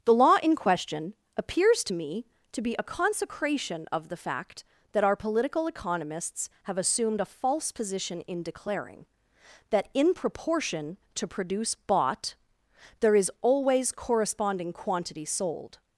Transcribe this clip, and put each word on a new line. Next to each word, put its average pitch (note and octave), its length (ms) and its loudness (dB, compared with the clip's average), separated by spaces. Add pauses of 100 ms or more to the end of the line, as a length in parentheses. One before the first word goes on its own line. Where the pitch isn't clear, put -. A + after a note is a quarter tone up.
The A#3 80 6
law C#4 280 8
in D#4+ 140 4
question, F3 580 -2 (240)
appears G#4 480 2
to - 80 -4
me E3+ 340 -4 (280)
to - 80 -4
be A3+ 180 -2
a - 40 -4
consecration D4 1080 -2
of D#3+ 160 -4
the E3+ 80 -8
fact, - 480 -8 (280)
that G#3 100 4
our G3+ 140 4
political A#3+ 500 0
economists E3+ 840 -6 (140)
have F#3+ 160 -4
assumed A3 420 0
a F#3 40 0
false - 460 -2
position F#3+ 500 -6
in F3 220 -8
declaring, D#3+ 600 -8 (680)
that G3+ 220 2
in D#4+ 220 4
proportion F#3+ 840 -4 (180)
to G#3 120 -4
produce G3 480 -4
bought, D#3 600 0 (680)
there G#3+ 140 6
is G3 160 4 (100)
always C4 500 4
corresponding G3+ 840 -2
quantity F3 520 -4
sold. D3 540 -6 (180)